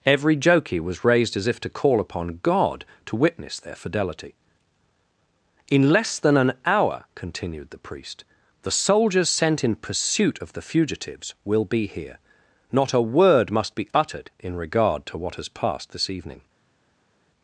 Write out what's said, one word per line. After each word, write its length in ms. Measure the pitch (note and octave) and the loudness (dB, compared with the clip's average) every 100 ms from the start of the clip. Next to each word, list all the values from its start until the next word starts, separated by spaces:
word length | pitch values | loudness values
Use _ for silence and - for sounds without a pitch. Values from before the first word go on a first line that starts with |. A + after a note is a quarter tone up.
Every 300 | C3+ C#3 D3+ | 4 2 2
jokey 440 | D3+ D#3+ F3 - F2 | 2 4 4 2 -4
was 240 | E2+ F2 | -4 0
raised 340 | A#2+ A#2+ A2 G2+ | 4 4 2 -2
as 80 | |
if 140 | G2+ - | -4 -4
to 100 | - | -8
call 300 | - C#3+ A#2 | -2 2 2
upon 400 | F#2 F2+ E2+ E2+ | -2 -6 -6 -4
God 440 | E3+ F#3+ A#2 C2+ - _ | 0 0 0 -4 -16 _
to 100 | - | -8
witness 440 | A2 D#3+ - C#2 - | 0 0 0 -14 -12
their 160 | - | -14
fidelity. 600 | - F#2 G#2 F#2+ D#2 C#2+ _ _ _ _ _ _ _ _ _ _ _ _ _ - | -12 -6 -2 -4 -6 -16 _ _ _ _ _ _ _ _ _ _ _ _ _ 0
"In 220 | C#3 C#3 | 4 6
less 260 | F#3+ A3+ - | 4 0 0
than 200 | D3+ C#3+ | 4 4
an 160 | B2+ - | 2 0
hour," 400 | - G#3 C3 B1+ - | 0 2 0 -2 -12
continued 560 | - F2+ - F#2 D#2 C#2 | -12 -10 -8 -8 -8 -14
the 80 | - | -18
priest, 480 | - C#2 - - - _ _ _ | -16 -16 -14 -18 -20 _ _ _
"the 80 | F#2+ | -6
soldiers 580 | - - G#3 A3+ F#3 E3+ | -2 2 4 4 2 0
sent 340 | - D#3+ D#3 | 0 0 2
in 120 | B2 | 0
pursuit 680 | G2+ - G2+ - - G3 - | -2 -4 -6 -2 0 0 0
of 120 | E2+ | -12
the 80 | - | -12
fugitives 720 | - D#3+ D3 - - C2+ - - | -2 0 0 -4 -10 -12 -16 -12
will 220 | G2+ G#2+ G2 | 0 0 2
be 200 | A#2+ G2+ | -2 -2
here. 320 | F#2 C#2 - _ _ _ _ _ | -8 -12 -16 _ _ _ _ _
Not 220 | C3 C3 | 0 2
a 80 | B2+ | 0
word 500 | A2+ C3+ F#3+ C#3 F#2+ | 2 4 6 6 4
must 240 | A2 G#2 - | -2 -2 -6
be 140 | F#2 | -2
uttered 360 | D3+ D#3 C#2+ - _ | -2 -2 -8 -14 _
in 160 | F#2 F2 | -8 -8
regard 500 | E2 A2+ G#2+ D2+ - | -2 2 2 0 -6
to 100 | E2+ | -8
what 180 | F2 - | -8 -10
has 140 | D2+ | -14
passed 420 | - A2+ C#2 - | -4 -4 -4 -10
this 180 | F#2 - | -8 -6
evening. 340 | F#2 D#2+ C2+ _ _ _ _ _ _ _ _ _ _ | -6 -10 -16 _ _ _ _ _ _ _ _ _ _